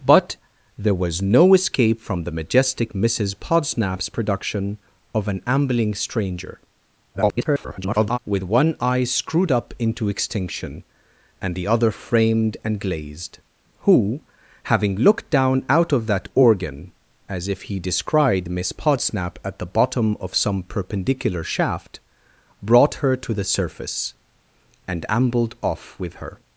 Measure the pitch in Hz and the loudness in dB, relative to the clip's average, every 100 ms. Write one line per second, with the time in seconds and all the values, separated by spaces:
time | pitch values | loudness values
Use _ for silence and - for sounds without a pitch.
0 | 131 160 185 - _ _ _ - 104 92 | 6 6 4 -16 _ _ _ -2 0 2
1 | 87 85 98 120 185 185 - - 113 113 | 0 0 2 6 6 6 2 2 2 0
2 | - 92 82 80 78 123 135 - 117 95 | -2 -4 -2 -6 2 2 2 -2 -4 0
3 | 95 - 101 98 - 165 151 - 101 95 | -2 0 -4 -4 0 0 0 -2 -2 -4
4 | - - 110 98 - 104 98 104 _ _ | -6 -4 -2 -2 -4 -4 -4 -6 _ _
5 | _ 113 101 95 - 139 139 120 107 101 | _ -4 -2 -4 0 0 2 0 0 -2
6 | - 120 98 90 - - _ _ _ _ | -4 -4 -4 -6 -10 -16 _ _ _ _
7 | _ - 208 - - 143 - - 92 110 | _ 0 0 0 -2 -2 -4 -8 -2 0
8 | 107 123 - 98 92 113 160 - 127 127 | 0 -2 -2 -2 2 2 2 0 0 0
9 | 123 - - 160 180 123 - - 113 107 | 0 -4 -2 -2 2 0 -2 -4 -2 0
10 | 104 101 - 107 90 - 78 76 - _ | -2 -2 -4 -4 -4 -6 -10 -10 -16 _
11 | _ _ _ _ 95 90 90 113 113 - | _ _ _ _ -6 -2 0 2 2 -2
12 | - 117 113 113 110 - 110 101 98 82 | -2 2 4 2 0 -2 -6 -4 -2 -4
13 | 76 78 - - _ _ _ _ - 165 | -6 -12 -14 -18 _ _ _ _ 4 4
14 | 101 139 _ _ _ _ - 113 101 95 | 4 -4 _ _ _ _ -2 0 0 4
15 | 151 214 - 139 131 131 - 147 170 127 | 2 2 0 0 2 0 2 0 2 0
16 | 110 98 - - 123 101 82 69 92 _ | 0 -2 0 4 6 4 0 -8 -14 _
17 | _ _ - 95 90 95 - 98 90 - | _ _ -8 -6 -4 -6 -4 -4 -4 -4
18 | - 151 139 95 90 90 90 - 151 139 | 0 2 4 2 0 -4 -4 -2 0 0
19 | - 101 90 - 101 - 90 110 123 127 | -2 -2 -6 -6 -10 -8 -4 0 0 2
20 | 110 104 95 - 107 98 92 104 - 101 | 0 0 -4 -4 -2 -2 -4 -6 -4 -4
21 | 92 131 110 87 90 - 151 87 - - | -2 -2 -2 -4 -6 -2 -2 -2 -8 -20
22 | _ _ _ _ _ _ 101 120 143 - | _ _ _ _ _ _ 4 6 6 2
23 | 135 127 - 98 95 - 85 - - - | -2 -2 -2 -4 -2 -2 -2 -6 -10 -8
24 | - - _ _ _ _ _ _ - 87 | -10 -12 _ _ _ _ _ _ -8 -6
25 | - 110 127 120 117 - 98 85 - - | -2 0 2 2 -2 -2 -4 -4 -10 -8
26 | 87 - 73 - _ | -8 -6 -12 -12 _